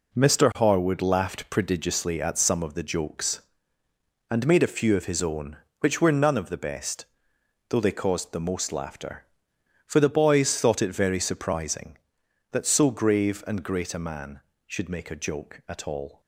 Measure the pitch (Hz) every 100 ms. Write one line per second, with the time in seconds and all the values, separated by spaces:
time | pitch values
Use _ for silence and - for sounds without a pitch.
0 | _ 120 139 - 135 - 110 95 90 90
1 | 92 92 95 - - - 92 87 87 -
2 | 87 82 76 - - 87 80 78 76 85
3 | 76 - - - _ _ _ _ _ _
4 | _ _ _ 117 131 175 131 - 113 98
5 | - 85 85 78 73 73 _ _ 151 -
6 | 165 143 147 127 87 85 73 69 - -
7 | - _ _ _ _ _ _ 123 104 -
8 | 101 87 - 87 85 92 - 76 69 -
9 | 69 - _ _ _ _ _ _ _ 151
10 | 143 151 156 143 135 - 123 104 101 92
11 | 95 92 - 90 - 82 78 - 78 73
12 | _ _ _ _ _ 123 - - 147 107
13 | 110 104 101 98 - 104 - 92 87 87
14 | 82 78 71 71 _ _ _ - 87 85
15 | - 76 - 76 - - - 87 - 71
16 | 71 _